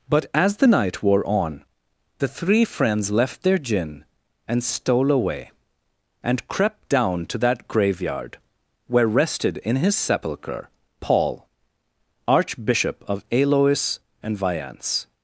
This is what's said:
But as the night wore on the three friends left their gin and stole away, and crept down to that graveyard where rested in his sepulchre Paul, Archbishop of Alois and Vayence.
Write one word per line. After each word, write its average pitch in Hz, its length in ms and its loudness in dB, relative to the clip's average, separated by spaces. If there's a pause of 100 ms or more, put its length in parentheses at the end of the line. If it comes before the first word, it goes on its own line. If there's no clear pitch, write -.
But 139 240 2
as 190 240 2
the 269 100 4
night 123 360 2
wore 101 240 4
on 82 380 -2 (560)
the 139 80 0
three 214 380 2
friends 107 440 0
left 113 340 0
their 190 140 2
gin 90 460 -4 (440)
and 120 140 0
stole 131 480 0
away, 90 420 0 (720)
and 127 260 -2
crept - 420 -4
down 92 380 0
to 120 100 -8
that 123 300 -2
graveyard 85 680 -2 (500)
where 120 200 4
rested 110 500 0
in 117 200 -2
his 131 180 0
sepulchre - 760 -4 (300)
Paul, 76 480 0 (800)
Archbishop 123 800 -2
of 101 240 -4
Alois 139 680 0 (220)
and 107 140 -4
Vayence. 87 720 -6 (180)